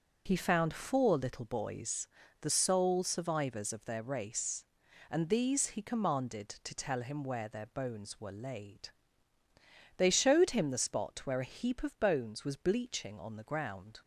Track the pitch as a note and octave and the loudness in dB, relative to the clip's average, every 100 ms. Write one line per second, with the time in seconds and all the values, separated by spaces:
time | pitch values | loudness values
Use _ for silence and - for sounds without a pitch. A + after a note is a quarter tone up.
0 | _ _ - F#3 - E3+ E3 - - C4+ | _ _ 0 0 4 4 4 -2 0 4
1 | B3 D#3 B2+ - A#2 A#2+ G#2 G2+ A2 - | 6 4 2 -6 -4 -4 -4 -6 -6 -6
2 | - - - _ D#3 - - F#3 F3+ F3+ | -6 -14 -20 _ 0 2 4 4 4 4
3 | F3+ - E3+ D#3 C3+ A2+ G2+ A2 - A2+ | 0 -2 0 0 0 -2 -6 -6 -6 -6
4 | A2+ C3+ G#2 - - - - _ _ - | -2 -4 -4 -4 -4 -6 -10 _ _ -20
5 | - D#3 E3 A3+ B3 C#4 - - - A#3 | -4 -2 2 2 2 0 -2 -4 -4 0
6 | F#3+ C#3 B2+ G#2+ G#2 - - - - B2+ | 2 0 -2 -6 -10 -12 -12 -10 -4 -4
7 | A#2+ D3 C3+ A#2+ A2 G#2+ A2 - C3 A2 | -4 -6 -4 -4 -6 -8 -8 -6 -6 -6
8 | G2+ - G#2 G2 C3 A#2 G2+ A2 - _ | -12 -10 -10 -8 -8 -8 -12 -14 -16 _
9 | _ _ _ _ _ _ _ - - - | _ _ _ _ _ _ _ -20 -20 2
10 | F#3 - C4 D#4 F4+ A#3+ D3+ B2 - A#2+ | 4 6 6 6 6 4 0 0 -2 -2
11 | G2+ - - C3 B2+ - A#3+ B3+ D4 _ | -4 -6 -4 -2 -2 -4 -4 -2 -6 _
12 | G#3 D3+ A2+ G#2+ C#3+ C#3 F3 A3+ A#3+ - | 2 4 0 -6 -6 0 0 0 -2 -8
13 | - G2+ G2+ G#2+ A2 D#3 C3+ F#2+ G2+ G#2+ | -8 -10 -10 -10 -6 -4 -4 -8 -12 -18